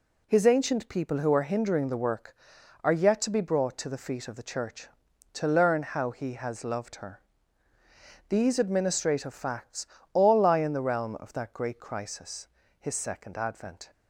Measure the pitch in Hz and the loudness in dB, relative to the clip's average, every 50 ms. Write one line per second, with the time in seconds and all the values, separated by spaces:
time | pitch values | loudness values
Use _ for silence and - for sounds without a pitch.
0 | _ _ _ _ _ _ 220 214 196 233 240 269 262 - 262 226 - _ - 180 | _ _ _ _ _ _ 4 6 8 6 6 6 2 0 -2 -2 -2 _ -6 -6
1 | 160 - 151 139 151 156 147 139 139 143 190 214 226 202 185 151 139 131 127 117 | -2 -2 -2 0 2 4 4 4 2 0 -2 -2 0 0 0 0 0 0 -2 -2
2 | 120 120 113 104 _ - _ _ _ - - - - - - _ - 147 170 160 | -2 -2 -2 -4 _ -20 _ _ _ -20 -20 -20 -20 -20 -20 _ 0 0 2 4
3 | 175 202 220 214 - 214 202 220 185 - 165 147 131 123 - - - 139 135 131 | 4 4 4 4 -2 -2 -2 -2 0 2 0 2 2 0 -4 -8 -10 -8 -10 -8
4 | - - 135 123 - - 110 120 - - - 135 120 110 _ - - - _ _ | -6 -8 -8 -6 -8 -12 -12 -12 -14 -6 -4 -4 -4 -4 _ -16 -20 -20 _ _
5 | _ _ _ _ _ _ _ - - 151 151 165 175 175 165 156 147 - - 151 | _ _ _ _ _ _ _ -4 0 2 4 4 4 4 4 0 -2 -6 -4 -4
6 | 131 123 117 - 143 131 123 120 127 123 113 - - 120 117 120 117 - - - | -4 -4 -4 -6 -8 -8 -6 -6 -8 -8 -8 -6 -6 -6 -6 -6 -6 -10 -14 -14
7 | - 98 101 - _ _ _ _ _ _ _ _ _ _ _ _ _ _ _ - | -14 -14 -14 -18 _ _ _ _ _ _ _ _ _ _ _ _ _ _ _ -20
8 | - - - - _ _ 196 214 233 262 247 254 233 190 190 190 185 185 175 - | -20 -20 -20 -20 _ _ 0 2 2 2 2 2 0 2 2 0 2 0 -2 0
9 | - 165 147 135 - 143 - - - 135 120 117 - _ _ - - _ - - | 0 0 0 0 -2 -8 -12 -8 -6 -6 -6 -6 -10 _ _ -14 -14 _ -18 -20
10 | _ _ _ 180 196 208 226 220 196 175 165 160 156 151 147 139 131 131 123 117 | _ _ _ 4 6 6 6 6 6 6 4 4 2 0 -2 -2 -2 -2 -2 -2
11 | 117 113 110 - - - - 139 117 - _ - 123 117 120 _ - - 120 104 | -4 -6 -8 -10 -12 -10 -8 -8 -8 -8 _ -6 -6 -6 -6 _ -12 -10 -8 -8
12 | 104 - - - - - - - - _ _ _ _ _ _ _ - 147 - - | -8 -10 -14 -14 -14 -14 -16 -16 -16 _ _ _ _ _ _ _ -8 -6 -6 -6
13 | - 123 92 - - 107 87 107 113 113 110 - - 95 85 _ - - _ _ | -6 -6 -8 -8 -12 -12 -8 -6 -6 -6 -6 -8 -14 -14 -14 _ -20 -20 _ _
14 | _ | _